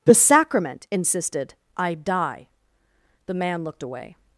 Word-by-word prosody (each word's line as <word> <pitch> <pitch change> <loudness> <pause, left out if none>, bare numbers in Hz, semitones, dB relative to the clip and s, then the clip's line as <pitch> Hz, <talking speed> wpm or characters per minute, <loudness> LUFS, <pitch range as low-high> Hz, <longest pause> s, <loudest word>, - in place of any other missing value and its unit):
"The 240 - +9
sacrament," 255 - +5
insisted, 180 -7 -2 0.2
"I 180 -1 -2
die." 170 +2 -5 0.8
The 185 - -7
man 180 -2 -4
looked 155 -1 -12
away. 125 -1 -13
180 Hz, 125 wpm, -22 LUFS, 160-200 Hz, 0.8 s, The